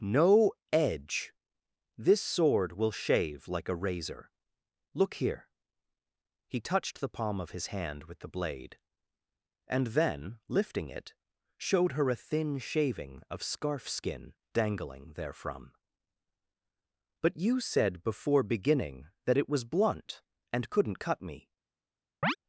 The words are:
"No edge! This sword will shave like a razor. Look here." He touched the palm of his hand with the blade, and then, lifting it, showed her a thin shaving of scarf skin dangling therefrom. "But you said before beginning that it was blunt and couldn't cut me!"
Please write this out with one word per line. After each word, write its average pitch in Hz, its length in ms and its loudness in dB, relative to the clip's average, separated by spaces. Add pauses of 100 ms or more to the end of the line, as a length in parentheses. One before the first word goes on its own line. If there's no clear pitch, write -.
"No 175 480 6 (220)
edge! 92 600 0 (600)
This 160 280 4
sword 110 500 4
will 107 180 0
shave 82 560 0
like 87 220 -2
a 92 60 0
razor. 85 560 -6 (640)
Look 185 200 2
here." 92 360 -2 (960)
He 123 120 -4
touched - 420 -4
the - 140 -6
palm 107 240 -2
of 87 120 -6
his 90 160 -8
hand 78 380 -6
with 82 140 -16
the - 80 -12
blade, 73 520 -6 (880)
and 131 260 0
then, 110 540 0
lifting 107 420 -2
it, - 240 -12 (420)
showed 180 360 2
her 135 180 0
a 123 60 2
thin 151 420 -4
shaving 101 720 -2
of 92 140 -8
scarf - 440 -6
skin - 460 -6 (200)
dangling 78 600 -2
therefrom. 69 600 -8 (1500)
"But 180 160 2
you 226 220 0
said 101 440 0
before 139 380 2
beginning 98 680 0 (180)
that 127 120 4
it 143 100 0
was 135 180 -2
blunt 160 580 -2 (280)
and 123 200 -4
couldn't - 280 0
cut - 220 -4
me!" 78 300 -12 (960)